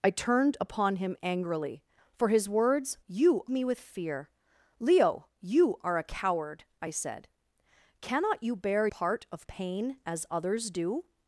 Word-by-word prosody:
I 195 - +7
turned 245 +8 +3
upon 200 -2 0
him 185 -1 -4
angrily, 170 -5 -3 0.3
for 235 -2 +3
his 215 -2 +4
words 260 +6 +2
you 295 - +4
me 260 0 0
with 250 -1 -1
fear. 155 - -8 0.5
"Leo, 340 +10 +5
you 300 - +4
are 175 -1 +1
a 160 - -6
coward!" 160 -5 -2 0.2
I 160 - -6
said. 155 - -5 0.7
"Cannot 420 - 0
you 235 +1 -2
bear 205 +3 +1
part 210 +1 -1
of 170 -2 -14
pain 200 +8 -5
as 165 -1 -5
others 195 +7 -2
do?" 185 - -3
200 Hz, 150 wpm, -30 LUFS, 175-245 Hz, 0.7 s, I